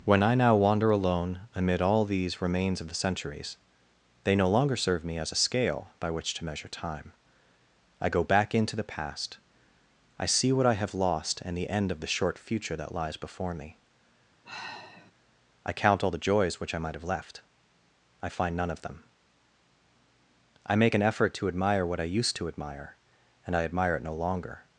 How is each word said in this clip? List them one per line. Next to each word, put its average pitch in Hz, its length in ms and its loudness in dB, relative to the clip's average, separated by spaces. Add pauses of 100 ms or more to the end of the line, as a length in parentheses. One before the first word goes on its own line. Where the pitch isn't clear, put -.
When 101 200 6
I 113 100 4
now 123 220 6
wander 104 340 4
alone 90 520 2 (120)
amid 90 260 2
all 104 260 4
these 95 360 -2
remains 92 400 0
of 85 60 -10
the 92 80 -12
centuries, 80 600 -6 (680)
they 98 120 4
no 98 140 4
longer 127 260 4
serve 87 300 0
me 82 140 -4
as 80 120 -4
a - 80 -4
scale 107 600 -2
by 85 100 -4
which 82 260 -4
to - 100 -10
measure 76 220 -10
time: 80 460 -10 (880)
I 92 100 0
go 87 140 2
back 101 320 2
into 110 200 0
the 107 80 -4
past, - 540 -10 (800)
I 92 80 -4
see 123 260 2
what 131 140 4
I 120 80 6
have 98 220 -2
lost 90 460 0
and 90 140 -6
the 87 140 -4
end 98 220 0
of 82 80 -4
the 78 80 -8
short - 320 -2
future - 380 -6
that 78 180 -10
lies 80 200 -4
before 90 380 -8
me; 78 240 -12 (1900)
I 101 60 -6
count 101 300 2
all 98 60 2
the 85 200 -4
joys 98 300 2
which - 140 -8
I 82 60 -4
might 80 160 -4
have 82 180 -6
left, - 300 -8 (800)
I 92 80 -6
find 87 260 -2
none 87 140 -2
of 80 100 -8
them; - 220 -14 (1600)
I 104 120 2
make 113 180 6
an 104 80 4
effort 107 320 2
to 98 160 -2
admire 95 340 2
what 85 160 -2
I 85 160 -4
used 117 220 0
to 87 100 -4
admire, 73 480 -10 (500)
and 90 80 -2
I 82 120 2
admire 87 300 0
it 62 80 -6
no 80 100 -6
longer. 87 500 -4 (140)